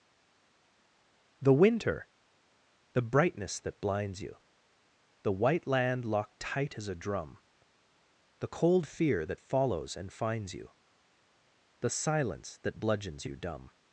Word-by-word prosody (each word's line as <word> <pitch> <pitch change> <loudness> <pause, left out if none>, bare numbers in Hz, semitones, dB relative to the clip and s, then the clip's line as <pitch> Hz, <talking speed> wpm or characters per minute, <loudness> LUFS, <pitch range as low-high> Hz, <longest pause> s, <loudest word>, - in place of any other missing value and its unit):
The 135 0 +9
winter! 205 - +5 0.9
the 125 - +3
brightness 120 - +2
that - - -8
blinds 100 -1 -2
you, - - -10 0.9
The 105 - +1
white 160 - +2
land 125 -2 +2
locked 105 -1 -2
tight 140 +1 -3
as 110 -2 -8
a 95 - -4
drum, 85 -6 -6 1.0
The - - -5
cold 175 0 +4
fear 155 -2 +1
that - - -7
follows 135 -2 0
and 90 +2 -11
finds 110 -4 -3
you, - - -13 1.1
The 120 - -1
silence 150 -6 -1
that - - -5
bludgeons 100 -9 -2
you 70 - -8
dumb. 75 -6 -9
110 Hz, 125 wpm, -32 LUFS, 95-135 Hz, 1.1 s, The